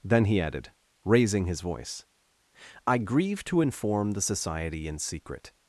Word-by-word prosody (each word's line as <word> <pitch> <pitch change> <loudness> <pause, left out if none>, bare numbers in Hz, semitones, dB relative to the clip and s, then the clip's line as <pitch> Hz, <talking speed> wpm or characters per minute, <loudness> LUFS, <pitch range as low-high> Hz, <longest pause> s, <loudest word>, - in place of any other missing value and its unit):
Then 115 -1 +5
he 105 -2 +3
added, 80 -3 -6 0.3
raising 105 -2 +5
his 90 -4 -4
voice, 90 -1 -7 0.8
"I 125 - +4
grieve 155 - 0
to 175 -3 +3
inform 105 -7 0
the 100 -1 -5
society 80 -5 -2
in 75 0 -8
secret." - - -7
105 Hz, 150 wpm, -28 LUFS, 85-120 Hz, 0.8 s, Then